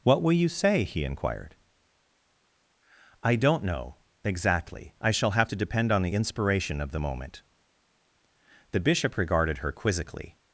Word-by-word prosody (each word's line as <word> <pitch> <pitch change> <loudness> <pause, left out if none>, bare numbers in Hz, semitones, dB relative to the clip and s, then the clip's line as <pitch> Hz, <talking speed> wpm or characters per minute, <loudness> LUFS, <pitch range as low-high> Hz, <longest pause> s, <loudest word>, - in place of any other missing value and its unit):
"What 130 +3 +5
will 165 - +5
you 170 0 +4
say?" 190 +3 +3
he 80 - -4
inquired. 70 -1 -6 1.7
"I 115 +1 +5
don't 140 +3 +3
know, 65 -9 -5 0.3
exactly; 90 -3 -2
I 110 - +3
shall 110 0 +2
have 115 0 +3
to 105 - -6
depend 110 +2 -1
on 100 -3 +3
the 90 +2 -2
inspiration 100 -7 0
of 70 -2 -6
the 80 - -5
moment." 65 -4 -7 1.3
The - - +1
bishop 155 -4 +2
regarded 80 -5 +1
her - - -4
quizzically. - - -4
100 Hz, 150 wpm, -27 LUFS, 80-120 Hz, 1.7 s, What